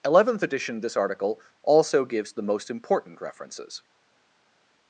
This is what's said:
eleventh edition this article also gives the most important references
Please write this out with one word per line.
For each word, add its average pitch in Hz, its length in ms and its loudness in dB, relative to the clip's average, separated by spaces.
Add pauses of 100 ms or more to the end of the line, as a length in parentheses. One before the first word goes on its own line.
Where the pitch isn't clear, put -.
eleventh 202 400 4
edition 131 380 -4
this 110 160 -6
article 98 460 -2 (200)
also 151 440 4
gives 107 260 -6
the 113 100 -8
most 104 280 -4
important 113 500 -4
references - 600 -14 (1080)